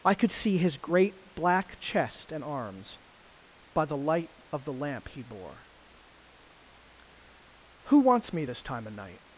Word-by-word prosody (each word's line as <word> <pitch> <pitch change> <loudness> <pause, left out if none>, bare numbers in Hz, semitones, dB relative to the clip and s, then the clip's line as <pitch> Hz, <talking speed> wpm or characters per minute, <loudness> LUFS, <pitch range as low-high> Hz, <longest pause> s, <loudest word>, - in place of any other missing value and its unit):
I 190 - +7
could 235 +2 +2
see 205 -4 +1
his 175 -5 +1
great 185 +3 +1
black 180 +2 +1
chest - - -2
and 155 -2 -7
arms, 115 -10 -8 0.8
by 160 - +3
the 150 -1 -4
light 160 +4 0 0.2
of 150 -3 -6
the 150 - -6
lamp 140 -1 -7
he 135 - -13
bore. 110 -6 -16 2.2
"Who 290 +2 +8
wants 250 -6 +5
me 160 -3 -2
this 125 -3 -6
time 120 -6 -8
of 110 - -12
night?" 100 -4 -14
155 Hz, 155 wpm, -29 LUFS, 130-185 Hz, 2.2 s, Who